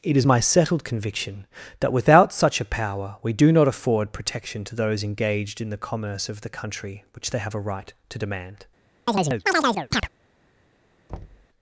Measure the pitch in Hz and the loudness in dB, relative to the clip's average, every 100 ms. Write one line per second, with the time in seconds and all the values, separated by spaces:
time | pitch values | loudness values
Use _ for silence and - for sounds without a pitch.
0 | 180 139 127 120 - 180 156 165 - 113 | 2 4 6 4 4 4 4 0 -2 -6
1 | 104 - - 101 - - - - 127 127 | -4 -6 -10 -12 -18 -20 -20 -4 0 2
2 | 135 160 196 - 156 - 110 - 107 98 | 8 8 8 2 0 0 -6 -4 -4 -6
3 | 98 101 117 107 151 160 139 - - 110 | -10 -6 -6 4 6 8 4 2 0 0
4 | 104 - - 120 - 107 101 117 110 107 | 0 -6 -8 -8 -10 -10 -8 -4 -2 -2
5 | 107 101 110 104 104 - 110 104 - 113 | -4 -2 -2 -2 -4 -8 -8 -8 -8 -6
6 | 107 98 - 101 - - 113 - 101 98 | -6 -8 -8 -10 -12 -10 -10 -10 -12 -14
7 | _ - - 117 104 107 101 95 - _ | _ -12 -6 -6 -6 -6 -6 -8 -12 _
8 | _ 110 107 95 90 101 - _ _ _ | _ -10 -8 -8 -10 -18 -20 _ _ _
9 | - 208 160 208 - 359 285 202 135 233 | -2 0 -2 -2 -2 0 0 -2 -4 -6
10 | - _ _ _ _ _ _ _ _ _ | -6 _ _ _ _ _ _ _ _ _
11 | _ - - - _ _ | _ -16 -16 -20 _ _